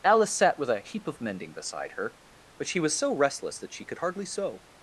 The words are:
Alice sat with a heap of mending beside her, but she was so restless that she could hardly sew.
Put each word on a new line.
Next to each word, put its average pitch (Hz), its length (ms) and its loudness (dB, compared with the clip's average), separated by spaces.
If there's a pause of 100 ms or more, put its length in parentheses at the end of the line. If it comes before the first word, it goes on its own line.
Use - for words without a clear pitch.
Alice 208 300 6
sat 180 240 4
with 139 120 -2
a 107 100 2
heap - 280 -8
of - 140 -6
mending 90 320 -6
beside 76 380 -8
her, 101 260 -6 (400)
but 135 80 -6
she - 140 0
was 156 180 2
so 277 160 0
restless 139 460 0
that - 140 -12
she - 120 -12
could - 140 -8
hardly 185 280 -4
sew. 180 380 -6 (200)